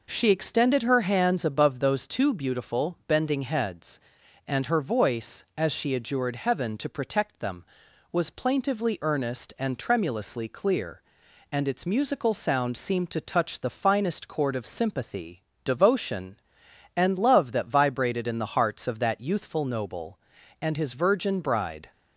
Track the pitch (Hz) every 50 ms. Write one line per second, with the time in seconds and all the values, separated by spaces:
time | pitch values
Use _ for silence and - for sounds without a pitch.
0 | _ - - - - 220 196 190 - - - 226 240 254 269 269 233 240 254 247
1 | 196 180 202 185 180 180 185 175 - 156 139 143 147 147 127 123 135 135 139 135
2 | - _ - - 269 294 240 156 135 131 127 123 120 - 127 120 143 175 175 _
3 | _ - 156 156 160 147 151 139 135 127 160 143 117 98 90 82 - - - -
4 | _ _ _ _ _ - - _ _ - 139 135 131 117 165 160 139 143 220 262
5 | 202 143 123 117 - - - - - _ _ - 160 156 - - - 147 131 127
6 | 117 - 143 131 127 123 117 120 - 233 240 165 127 110 110 104 - 143 _ -
7 | 131 _ - 208 208 _ _ _ - 101 92 90 - _ _ _ - _ _ _
8 | _ _ - 175 165 - _ - - 254 269 277 - 285 254 214 233 233 214 -
9 | - 156 151 139 127 117 123 - - - - - 131 135 131 - - - 240 240
10 | 202 147 117 107 104 - - 120 113 110 - - - 202 190 127 92 85 - -
11 | _ _ _ _ _ _ - - - _ - 143 143 135 127 - - 170 196 254
12 | 285 - 285 - - 226 208 - - - 139 131 123 123 120 - - - 190 180
13 | 180 - - 156 - - - 180 160 - - - - 123 - - - 196 196 208
14 | 202 180 156 - - - - - 147 139 127 127 117 - - - 233 220 - -
15 | 120 _ - 95 82 82 92 _ _ _ _ _ _ - 127 131 180 220 262 233
16 | - - 120 95 92 92 101 _ _ _ _ _ _ - - - - _ _ 175
17 | 180 190 190 180 208 254 262 202 147 123 110 120 95 101 - 143 143 143 131 135
18 | 127 123 117 120 110 120 113 113 110 104 - 135 117 107 104 - - 127 113 110
19 | 120 113 110 - 117 143 196 208 - - - 160 147 131 123 113 104 90 92 87
20 | 80 - 101 _ _ _ _ - - - _ _ 165 160 156 143 160 131 120 127
21 | 170 190 202 180 - 202 196 185 151 147 120 107 95 85 80 78 76 - _ _
22 | _ _ _